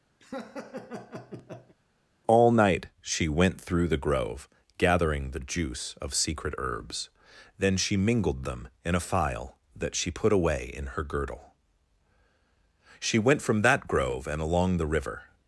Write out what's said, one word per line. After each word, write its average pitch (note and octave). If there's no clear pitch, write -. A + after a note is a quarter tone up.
All A#2
night G#2
she -
went F2
through E2+
the D2+
grove C2+
gathering D#2+
the C2+
juice C2
of -
secret -
herbs; A#1
then F#2+
she -
mingled F#2+
them B1
in F2
a F2
phial C2+
that -
she -
put G#2
away D#2+
in C#2+
her D#2+
girdle. C#2+
She -
went C#3
from A2
that A#2+
grove C2
and D2+
along F2
the D#2
river. D2+